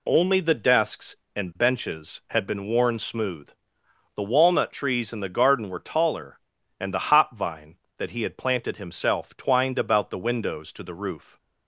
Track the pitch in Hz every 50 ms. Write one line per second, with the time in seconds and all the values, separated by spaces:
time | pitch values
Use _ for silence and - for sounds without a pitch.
0 | _ 113 131 160 180 185 190 190 165 160 156 117 104 127 127 117 107 - - -
1 | - - - _ _ _ _ 104 98 90 82 - 120 127 127 120 - 101 82 80
2 | 78 - - - _ _ - 113 98 101 107 101 98 104 113 120 123 120 117 110
3 | - - - 117 110 98 87 76 71 - _ _ _ _ _ _ _ _ _ _
4 | _ _ _ - 101 101 117 147 165 175 180 151 117 - - - 143 135 127 123
5 | 117 - 117 107 98 95 92 117 127 135 139 127 107 95 92 87 _ - - 156
6 | 170 160 113 87 73 69 - _ _ _ _ _ _ _ _ _ 95 95 92 90
7 | - - 151 151 147 - 123 107 98 85 80 78 78 78 80 _ _ _ _ _
8 | 101 87 92 120 110 95 78 - - 131 127 120 - 120 101 - 101 85 82 -
9 | - 120 104 87 - _ - - - - 131 127 131 131 127 127 113 107 110 104
10 | 101 _ - 95 92 117 123 117 101 90 82 78 78 - - - 95 90 85 87
11 | 101 98 82 73 - - - _ _ _ _ _ _